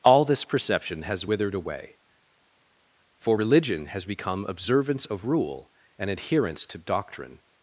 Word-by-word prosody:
All 130 Hz, +4 st, +9 dB
this 145 Hz, -2 st, +2 dB
perception 80 Hz, -, 0 dB
has 95 Hz, 0 st, -4 dB
withered 105 Hz, -1 st, 0 dB
away, 95 Hz, -, -7 dB, 1.2 s
for 110 Hz, -1 st, +3 dB
religion 110 Hz, -, +3 dB
has 95 Hz, +4 st, -7 dB
become 100 Hz, -1 st, -4 dB
observance 135 Hz, -, +1 dB
of 105 Hz, -7 st, -7 dB
rule -, -, -2 dB, 0.2 s
and 100 Hz, +1 st, -4 dB
adherence 95 Hz, -, 0 dB
to -, -, -11 dB
doctrine. -, -, -5 dB
105 Hz, 135 wpm, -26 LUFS, 95-130 Hz, 1.2 s, All